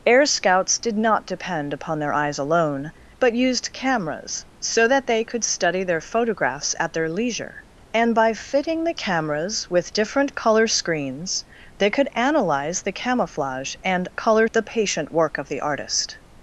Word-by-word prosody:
Air 265 +5 +7
scouts 185 -9 +4
did 230 -2 -3
not 215 -3 +2
depend 175 -5 -5
upon 155 +2 -5
their 145 -1 -2
eyes 145 0 -1
alone, 150 -1 0 0.3
but 245 -3 +4
used 255 -1 +1
cameras 260 -2 -3
so 230 0 +4
that 275 +1 +3
they 225 -3 +1
could 235 0 -6
study 185 -2 +1
their 175 -4 -1
photographs 230 +3 -1
at 165 - -2
their 160 -1 -1
leisure 215 +6 -5 0.3
and 230 +1 +3
by 225 0 +5
fitting 310 +8 -2
the 335 0 -1
cameras 165 +3 -2
with 175 -1 0
different 275 +7 +1
color 225 0 +4
screens, 160 - -1 0.3
they 200 +1 +3
could 280 +4 +2
analyze 230 - +1
the 200 - -4
camouflage 155 - -3
and 180 -1 0
color 225 0 +4
the 225 - +3
patient 200 -9 -2
work 160 -1 +1
of - - -7
the - - -6
artist. - - -1
205 Hz, 160 wpm, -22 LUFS, 160-235 Hz, 0.3 s, Air